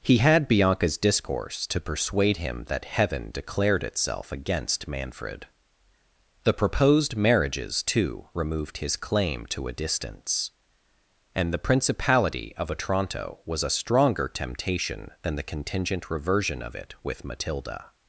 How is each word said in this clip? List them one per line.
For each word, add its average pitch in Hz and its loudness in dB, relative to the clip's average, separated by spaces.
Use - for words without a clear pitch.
He 127 6
had 151 6
Bianca's 95 4
discourse - -2
to - -2
persuade 98 0
him 60 -4
that - -4
heaven 64 -2
declared 98 0
itself - -4
against 71 -4
Manfred. 64 -8
The 113 6
proposed 139 4
marriages 71 2
too 65 0
removed 78 -2
his 73 -2
claim 80 -2
to 65 -6
a 64 -6
distance; - -6
and 85 0
the - -4
principality 123 2
of 82 -4
Otranto 92 -4
was 80 -2
a 71 -2
stronger 113 2
temptation 64 -4
than 78 -2
the 71 -4
contingent 90 -4
reversion 82 0
of 57 -10
it 50 -12
with 67 -6
Matilda. 65 -6